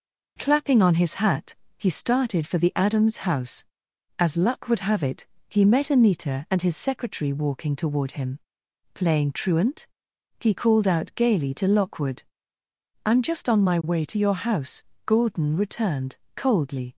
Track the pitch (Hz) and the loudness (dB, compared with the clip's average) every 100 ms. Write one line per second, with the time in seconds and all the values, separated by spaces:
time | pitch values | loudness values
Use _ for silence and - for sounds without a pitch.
0 | _ _ _ - - 294 - 247 185 165 | _ _ _ -8 0 0 4 4 4 4
1 | 175 - 202 135 - - - _ 165 - | 0 0 0 0 -6 -20 -20 _ -2 -2
2 | - 254 254 170 156 170 175 - 202 214 | 0 0 0 -2 -2 0 0 2 0 2
3 | 220 - 185 139 123 - - _ _ _ | 0 0 -2 -2 -4 -8 -12 _ _ _
4 | _ - 170 170 190 - - 233 190 208 | _ -2 0 2 0 -2 -2 -2 0 0
5 | 135 - - - _ 208 202 254 285 269 | -2 -4 -14 -20 _ 2 4 4 2 4
6 | 226 180 143 135 151 185 180 160 - 262 | 4 4 -2 -4 -2 0 0 0 -4 -4
7 | - - 143 139 147 135 151 143 156 143 | -8 -4 -4 -2 -2 -2 -4 -2 -2 -2
8 | 135 - 131 139 _ _ _ _ _ - | -4 -4 -6 -6 _ _ _ _ _ -4
9 | 175 151 147 - - 165 220 - - _ | 0 2 0 -2 0 2 0 -2 -18 _
10 | _ _ _ _ 226 196 233 220 196 170 | _ _ _ _ -2 0 2 2 2 0
11 | 170 - 240 196 139 135 190 208 196 - | -2 -2 0 2 -2 -2 0 2 0 -2
12 | 139 131 _ _ _ _ _ _ _ _ | -4 -4 _ _ _ _ _ _ _ _
13 | - 240 247 330 - 214 190 175 156 170 | 0 0 0 -4 0 2 2 0 0 -2
14 | 156 208 202 185 233 196 135 - - - | -2 -2 0 0 -2 -2 -4 -10 -12 -16
15 | - 220 233 - 147 156 202 - 214 139 | 0 0 0 0 -2 0 -2 -2 -2 -2
16 | 131 - _ - 269 208 143 135 123 | -6 -10 _ -4 0 0 0 -4 -6